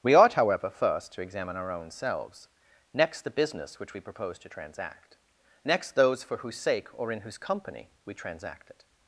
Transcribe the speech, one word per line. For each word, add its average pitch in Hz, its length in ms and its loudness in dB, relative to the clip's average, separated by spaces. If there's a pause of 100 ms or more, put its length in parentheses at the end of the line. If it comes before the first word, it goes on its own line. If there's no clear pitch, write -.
We 131 120 6
ought, 214 180 10
however, 101 360 2
first 87 440 -2
to - 80 -10
examine 92 340 -8
our 92 160 -6
own 85 200 -8
selves, 85 560 -8 (460)
next 160 280 2
the - 80 -8
business 90 500 -4
which - 140 -12
we 101 80 -10
propose 92 400 -8
to 90 100 -20
transact, 80 680 -12 (480)
next 165 300 0
those 131 280 4
for 117 140 -6
whose 117 200 -10
sake 123 360 0
or 113 180 -4
in 110 100 -4
whose 107 160 -12
company 196 520 -8 (160)
we 101 80 -10
transact 82 560 -10
it. - 160 -20 (220)